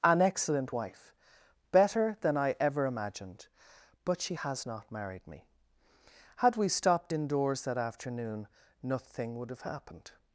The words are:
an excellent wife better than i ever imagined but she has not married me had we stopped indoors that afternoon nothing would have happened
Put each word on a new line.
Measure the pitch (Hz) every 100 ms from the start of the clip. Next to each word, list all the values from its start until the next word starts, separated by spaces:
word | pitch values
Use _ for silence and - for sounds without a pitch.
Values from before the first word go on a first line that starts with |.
an | 170 170
excellent | 185 190 - 143 131
wife | 120 101 - - _ _ - _ _ _
better | 185 202 226 220 208
than | 160 147
i | 139 -
ever | 147 143 135
imagined | 120 104 - 95 90 - _ - - - _ -
but | 180
she | -
has | 170 143 131 127
not | 110 -
married | 110 101 92 -
me | 76 _ _ _ _ _ _ - - - -
had | 247 226
we | 196
stopped | - 185 170 -
indoors | 160 147 143 139 135
that | 135 123
afternoon | 117 - 131 120 113 107 104 _ _ _
nothing | 131 131 - - 117 117
would | 120
have | 127
happened | - 143 - 85 - _ _